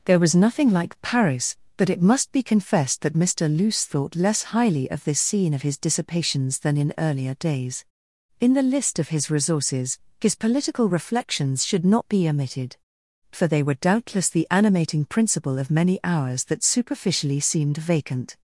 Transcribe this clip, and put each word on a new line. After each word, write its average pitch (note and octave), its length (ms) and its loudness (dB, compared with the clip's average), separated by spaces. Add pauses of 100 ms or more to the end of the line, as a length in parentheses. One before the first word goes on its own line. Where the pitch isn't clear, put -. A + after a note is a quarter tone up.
There F3+ 140 6
was E3+ 160 4
nothing A#3 360 4
like E3+ 320 -2
Paris, E3 540 0 (200)
but F#3 120 2
it F3+ 120 -2
must G#3+ 300 2
be C#4 100 0
confessed F#3+ 600 0
that D3+ 140 -4
Mister E3 320 0
Luce F3+ 380 0
thought C#3+ 300 -4
less F#3+ 340 -2
highly G3+ 400 0
of - 140 -8
this D3 160 -2
scene F#3+ 340 0
of C3+ 80 -4
his C#3+ 160 -4
dissipations D3+ 840 -2
than D3 160 0
in C#3+ 220 0
earlier C3+ 380 -2
days. B2+ 500 -4 (540)
In B3 160 4
the C#4 80 2
list C4 340 0
of D#3+ 120 -2
his D3+ 200 -2
resources C#3+ 720 -2 (200)
his - 160 2
political A#3+ 520 0
reflections D#3+ 800 -2
should F3 180 0
not G3+ 240 4
be F#3 220 2
omitted, C3+ 480 -4 (540)
for - 160 0
they D3+ 160 2
were C#3+ 240 0
doubtless G3 420 0
the E3 220 0
animating F3+ 520 2
principle D#3 540 -2
of C3+ 140 -4
many F3 320 2
hours C3+ 420 -2
that - 180 -4
superficially D#3 760 -2
seemed D3 380 0
vacant. D#3 600 -4 (180)